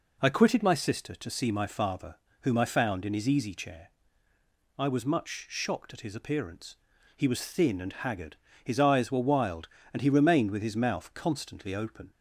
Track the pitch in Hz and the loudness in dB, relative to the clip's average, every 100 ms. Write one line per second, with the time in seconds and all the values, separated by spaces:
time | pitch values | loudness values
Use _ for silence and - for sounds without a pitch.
0 | _ _ 135 - 226 233 202 160 - - | _ _ 0 6 4 6 2 2 0 -2
1 | - 95 120 - 123 104 101 - 101 90 | -6 -12 -10 -2 -2 0 -2 -2 -4 -4
2 | 85 - _ _ 139 117 120 143 113 95 | -12 -18 _ _ 0 2 2 2 0 0
3 | 104 104 113 143 107 85 - 82 87 _ | -2 -2 0 0 -2 -10 -14 -14 -20 _
4 | _ _ _ _ _ _ _ - 139 127 | _ _ _ _ _ _ _ -4 -2 0
5 | 117 165 - - - - - 180 - - | -2 -4 -4 -14 -10 -8 -6 -6 -8 -14
6 | 110 110 - 147 92 87 - - _ _ | -12 -12 -6 -4 -4 -12 -18 -20 _ _
7 | _ _ 139 120 - - 156 95 92 - | _ _ 0 0 -4 2 2 2 -6 -6
8 | 131 95 80 - _ - - 120 143 139 | -6 -6 -10 -16 _ -14 -4 2 4 4
9 | 117 131 123 143 110 80 - _ - 120 | 2 0 2 2 2 -4 -12 _ -10 -2
10 | 135 143 151 165 104 104 113 104 123 87 | 4 6 6 6 2 -2 -2 0 -2 -2
11 | - - 175 143 - 104 101 95 110 - | -8 -6 -4 -4 -8 -12 -6 -6 -6 -10
12 | 104 _ | -18 _